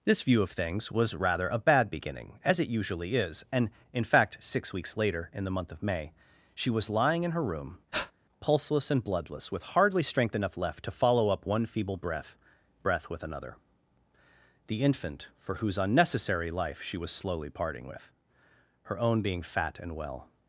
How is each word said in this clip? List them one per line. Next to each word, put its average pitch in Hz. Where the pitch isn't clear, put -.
This 202
view 120
of 92
things 87
was 110
rather 90
a 117
bad 127
beginning, 67
as 170
it 170
usually 98
is; 87
and, 123
in 123
fact, -
six -
weeks -
later, 87
in 98
the 95
month 92
of 85
May, 87
she -
was 110
lying 139
in 175
her 165
room, 80
pulseless 147
and 135
bloodless, 82
with -
hardly 190
strength 120
enough 101
left 87
to 98
follow 120
up 95
one 107
feeble 98
breath 82
breath 90
with 82
another, 67
the 110
infant 135
for -
whose 98
unnecessary 101
life 85
she -
was 85
slowly 80
parting 69
with 60
her 98
own 113
being 92
fat 82
and 85
well. 73